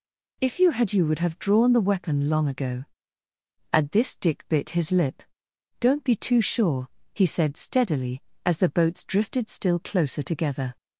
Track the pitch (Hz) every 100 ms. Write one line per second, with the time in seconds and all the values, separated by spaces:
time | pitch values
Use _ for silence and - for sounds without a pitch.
0 | _ _ _ _ 262 - 359 226 233 208
1 | 156 151 175 165 - 208 247 240 190 190
2 | - 143 143 156 147 135 131 123 139 _
3 | _ _ _ _ _ _ _ 160 147 208
4 | 262 - 170 - - 151 - 175 165 180
5 | 139 - - _ _ _ _ _ 240 285
6 | - 233 - 240 - - 190 131 131 -
7 | - - 185 - 151 - - 254 247 143
8 | 127 131 _ - 175 170 170 - 165 170
9 | - 196 220 262 220 - 185 175 - 185
10 | 147 - - 156 151 139 131 - _